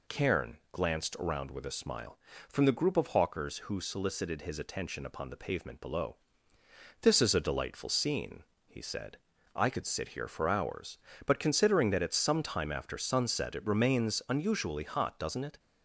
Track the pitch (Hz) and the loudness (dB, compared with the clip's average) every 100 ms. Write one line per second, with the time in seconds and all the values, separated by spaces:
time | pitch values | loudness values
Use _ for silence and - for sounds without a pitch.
0 | _ - 139 85 58 - _ - 87 80 | _ 0 4 4 0 -10 _ -2 0 0
1 | - - 85 73 67 67 67 - - 58 | -4 -4 -2 -2 -4 -8 -8 -8 -6 -8
2 | 57 - - - - - 139 120 180 180 | -10 -16 -20 -20 -6 4 4 6 2 2
3 | - 107 - - 71 - - 98 - 98 | 4 4 4 0 -6 -8 -4 -4 -4 -2
4 | 95 - 87 80 85 76 71 - 85 - | -2 -2 -4 -4 -6 -6 -6 -6 -6 -6
5 | 69 - 67 - - 90 - 64 64 80 | -8 -8 -10 -8 -4 -4 -4 -12 -6 -4
6 | 65 - _ _ _ _ _ - - _ | -4 -8 _ _ _ _ _ -20 -20 _
7 | 226 214 110 90 78 67 65 - - - | 4 6 4 4 2 -2 -4 -8 -4 -2
8 | 147 135 55 50 - _ _ - - 57 | 0 -2 -6 -14 -20 _ _ -14 -8 -8
9 | 52 - _ _ _ - 117 110 - - | -8 -16 _ _ _ 0 0 0 -4 -6
10 | 64 - 60 - 80 101 69 50 - - | -6 -6 -8 0 2 2 0 -6 -14 -16
11 | - - - 139 156 143 208 190 110 95 | -20 -8 0 2 2 4 6 6 4 4
12 | 85 - - 160 - - 76 69 - - | 2 0 2 0 0 -2 -2 -4 -6 -8
13 | - 131 120 - 62 71 104 104 123 127 | 0 2 2 0 -2 -2 0 4 4 4
14 | 113 - - 135 185 214 87 76 76 147 | 2 -2 -2 0 0 0 0 -4 -2 -2
15 | 92 - 80 127 143 - _ _ | -2 -2 -4 -4 -8 -12 _ _